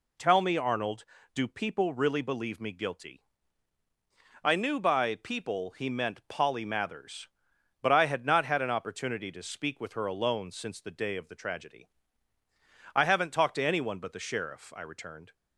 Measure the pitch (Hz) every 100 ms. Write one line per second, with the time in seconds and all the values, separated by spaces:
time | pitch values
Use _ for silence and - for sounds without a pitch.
0 | _ _ 165 190 185 165 127 110 107 110
1 | - - _ - 127 - 220 202 185 127
2 | 143 143 131 127 117 104 110 92 101 87
3 | 76 65 _ _ _ _ _ _ _ _
4 | _ _ _ - 147 170 254 285 185 139
5 | 120 107 - 240 127 98 92 - 135 123
6 | 120 101 _ - 143 123 107 107 98 78
7 | 67 - - _ _ _ _ _ - 143
8 | 156 139 127 165 143 143 127 117 113 -
9 | 131 113 98 90 - - 147 135 107 113
10 | 101 95 117 113 92 - 113 98 107 85
11 | 107 95 80 90 104 87 85 58 - _
12 | _ _ _ _ _ _ _ _ - 135
13 | 151 190 170 156 151 - 139 180 117 95
14 | 92 113 - 117 80 71 - - 80 80
15 | 87 78 82 _ _